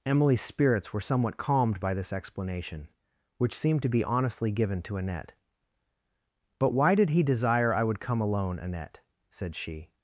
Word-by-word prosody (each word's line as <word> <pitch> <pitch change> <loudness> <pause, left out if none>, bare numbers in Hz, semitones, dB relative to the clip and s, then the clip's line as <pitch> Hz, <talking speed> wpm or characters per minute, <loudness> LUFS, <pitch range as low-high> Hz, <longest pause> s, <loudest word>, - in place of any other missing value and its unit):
Emily's 140 -4 +4
spirits 125 - +1
were 105 - -4
somewhat 120 +3 0
calmed 125 -8 +1
by 95 0 -2
this 95 0 -4
explanation, 90 -5 -7 0.5
which 125 -2 0
seemed 155 -2 +2
to 130 - 0
be 115 -2 +2
honestly 120 -2 0
given 100 -4 -1
to 100 - -7
Annette. 95 -4 -6 1.2
"But 135 -1 +2
why 150 +10 +5
did 210 -5 +4
he 170 +3 +4
desire 120 -4 +2
I 115 - +1
would 110 -3 -1
come 120 -3 -2
alone, 100 -4 -2
Annette?" 85 -3 -9 0.3
said 85 -3 -8
she. 80 0 -9
110 Hz, 165 wpm, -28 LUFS, 95-130 Hz, 1.2 s, why